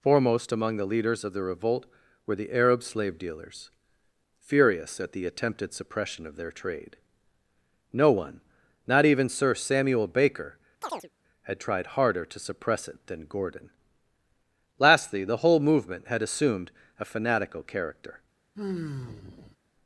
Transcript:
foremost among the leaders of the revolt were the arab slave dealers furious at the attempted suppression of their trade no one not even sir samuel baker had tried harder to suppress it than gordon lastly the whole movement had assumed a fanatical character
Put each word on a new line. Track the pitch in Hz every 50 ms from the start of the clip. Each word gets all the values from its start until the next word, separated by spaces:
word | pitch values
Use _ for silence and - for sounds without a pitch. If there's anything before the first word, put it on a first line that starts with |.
foremost | _ 139 143 143 131 120 117 120 - -
among | 123 110 110 110 110
the | 104 101
leaders | 98 110 113 107 113 117 - -
of | 104 90
the | 98 95
revolt | 92 90 85 110 113 120 123 - _ _ _ _ _ _ _ _
were | - 107
the | 92 107 -
arab | - 123 120 123 123 120 120
slave | - - 110 104 98 82
dealers | - 92 85 80 78 85 - - - - - _ _ _ _ _ _ _ _ _ _ _ _ _ _
furious | _ - 143 143 139 117 95 82 76 - -
at | - 92 -
the | - 98 90
attempted | 87 - - - 117 104 - 104 90 -
suppression | - - _ - 107 101 - - - 82
of | 78 73
their | 80 85 82
trade | - - - 92 85 73 - - - _ _ _ _ _ _ _ _ _ _ _ _ _ _ _ _ _ _ _
no | - 117 147 151
one | 120 95 80 69 - - _ _ _ _ _ _ _ _ _
not | - 127 143 147
even | 156 143 127 135
sir | 117 - - 143 131 117
samuel | - - - 139 135 135 135 131 117 107
baker | 87 - 123 139 - - - 73 71 - _ _ _ _ _ - - 320 202 - 165 _ _ _ _ _ _ _
had | - 101 -
tried | - - 104 92 90
harder | - - 131 135 117 95 90 82
to | - - -
suppress | - - 92 _ - 117 113 - - -
it | - - _
than | - 92 80 80
gordon | 78 - 101 95 85 - - 55 - _ _ _ _ _ _ _ _ _ _ _ _ _ _ _ _ _ _ _ _ _ _
lastly | 135 147 165 147 - - - 98 95
the | 95 117
whole | 110 160 170 170 160
movement | 143 147 160 143 92 87 90 82 -
had | - 120 110 110
assumed | - - - 156 139 110 92 90 - _ _ _ _ _ -
a | 104
fanatical | - - 113 110 120 117 107 101 - - 82 -
character | - - 98 87 76 71 _ - - - - _ _ _ _ _ _ _ 208 208 196 185 175 160 151 143 131 127 120 110 104 95 - - - - - _ _ _ _ _ _ _